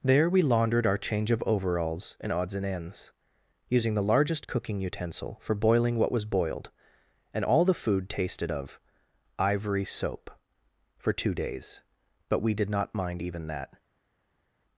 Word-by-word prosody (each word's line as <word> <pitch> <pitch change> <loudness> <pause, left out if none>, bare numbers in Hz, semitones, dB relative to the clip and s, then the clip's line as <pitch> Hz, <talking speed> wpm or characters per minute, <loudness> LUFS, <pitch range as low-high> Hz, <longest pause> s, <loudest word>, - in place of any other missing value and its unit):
There 140 +5 +6
we 185 +1 +5
laundered 115 -5 +3
our 100 - +3
change 105 +1 -1
of 115 -1 +2
overalls 90 -4 -1
and - - -4
odds 90 +3 -2
and 100 0 -2
ends, 90 -1 -6 0.6
using 115 -3 +3
the 105 - +1
largest 145 +10 +3
cooking 110 -5 -3
utensil 90 -3 -5
for - - -1
boiling 115 +3 +4
what 115 - +2
was 115 -4 0
boiled, 95 -6 -2 0.6
and - - -1
all 155 +10 +5
the 185 - +5
food 100 - -1
tasted 90 -3 -2
of 70 -3 -6 0.6
Ivory 100 0 +1
soap - - -3 0.7
for - - 0
two - - 0
days; - - -6 0.5
but - - +2
we 110 0 +2
did 105 -1 -1
not 100 +1 -2
mind 90 -3 -3
even 85 -2 -6
that. 70 -3 -7
105 Hz, 160 wpm, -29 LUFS, 90-115 Hz, 0.7 s, There